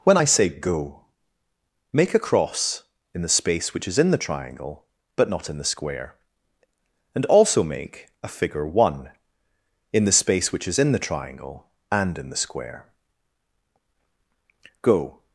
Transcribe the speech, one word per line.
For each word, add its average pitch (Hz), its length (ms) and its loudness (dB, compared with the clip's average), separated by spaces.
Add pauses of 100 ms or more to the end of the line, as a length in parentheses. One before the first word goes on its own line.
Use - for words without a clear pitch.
When 190 140 6
I 165 80 4
say 113 240 4
'go' 76 540 -4 (880)
make 165 220 2
a 226 60 4
cross - 640 -2 (300)
in 87 60 -6
the 85 80 -4
space - 460 -2
which - 120 -6
is 92 120 0
in 175 140 4
the - 140 0
triangle 69 600 -10 (300)
but - 160 2
not 87 200 -6
in 76 80 -8
the 71 140 -4
square, 67 440 -8 (960)
and 131 140 -2
also 202 360 6
make 71 460 -8 (120)
a - 60 -10
figure 78 400 -4
one 80 440 0 (840)
in 107 100 4
the 101 80 4
space - 400 2
which - 160 -6
is 87 100 -2
in 143 140 4
the 107 160 -2
triangle 67 600 -10 (220)
and 95 280 0
in 65 120 -12
the 64 140 -6
square. - 440 -10 (1900)
Go!" 87 400 2 (140)